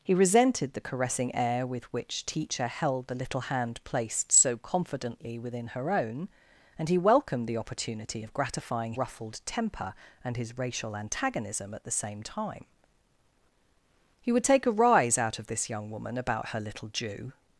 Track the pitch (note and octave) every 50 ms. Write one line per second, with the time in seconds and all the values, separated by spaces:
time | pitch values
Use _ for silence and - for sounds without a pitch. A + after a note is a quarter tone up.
0 | _ - F#3 F3 G3 F3+ F#3+ A#3 B3+ C4 A#3+ - D3 C3 - G#2+ _ - - B2+
1 | B2+ B2 - - B2+ B2+ - A#2+ B2 A#2+ A#2+ B2 C3 B2 B2+ A#2+ - - - A#2+
2 | - - - - - - - D#3 D#3 - - - B2+ A#2 - - E3 D3 C3 B2+
3 | B2+ - B2+ B2+ C3 - - C3 A#2+ - C#3+ B2+ B2 A#2 A#2 - _ - - C3
4 | A#2 A2 - - - - - - - C3+ A#2+ A2+ - - - F3+ F3 - - C3
5 | - A#2+ A2+ _ - A#2 A#2 A#2 A#2 B2 A#2+ B2 A#2 A#2 - B2 C3 D#3 G3+ F#3+
6 | B2+ A2 A2+ C3+ F3 - _ _ _ _ _ _ _ _ _ - D#3+ D#3 F3+ F3+
7 | E3+ G#3 A#3 C#4+ - - D3+ B2 A#2 A#2 A#2 A2+ G#2+ - A#2 - - - A2+ G#2+
8 | A2+ - - A2+ G#2+ A2 - - C#3 B2 - D#3+ - - B2+ A#2 A2+ A2+ A#2 B2+
9 | B2+ - - - A2+ A2 G#2+ - _ - - A#3+ A3+ G#3 - - G2 F#2+ - -
10 | - - - _ - B2+ A#2+ A#2 A#2 A2+ A#2 B2+ B2+ A#2+ - - - A2+ G#2 G#2
11 | G#2+ A2 - - - C4 B3 D#3 A2 G2+ - - G2+ G2+ G#2+ - _ A2 - -
12 | - G#2 G#2 G#2 G#2+ - - G#3+ A3 F#3+ - - - _ _ _ _ _ _ _
13 | _ _ _ _ _ _ _ _ _ _ _ _ _ _ _ _ _ _ _ _
14 | _ _ _ _ _ B3 A#3 B3 A#3+ - C4+ C4+ - B3 G#3+ G#3 A#3 B3 A#3 F#3
15 | B2+ A#2+ A2+ B2+ A#2 A2 - - A2 - A#2 - - - A#2 G#2+ G#2+ G#2+ A2 -
16 | A#2 A2 A#2 B2+ B2 - A2+ A2 A#2 - - A2+ G#2 G#2+ - - - G#2+ - -
17 | A#2+ G#2+ G2+ - A2+ B2+ - _ _ _ _